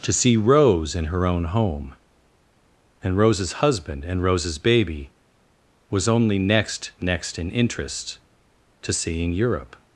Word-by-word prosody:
To - - -1
see 125 -2 +5
Rose 110 - +4
in 85 -3 -3
her 90 +3 -1
own 90 -1 -1
home, 80 -8 -3 1.1
and 95 +1 -1
Rose's 105 -4 +3
husband, 100 - -1
and 90 +1 -4
Rose's 90 -3 0
baby, 80 - +1 0.8
was 100 +2 0
only 115 -3 +3
next 105 +2 0
next 90 -1 -3
in 85 +1 -6
interest 120 +1 -3 0.6
to - - -4
seeing 85 +1 -2
Europe. 90 - -2
90 Hz, 135 wpm, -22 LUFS, 85-110 Hz, 1.1 s, see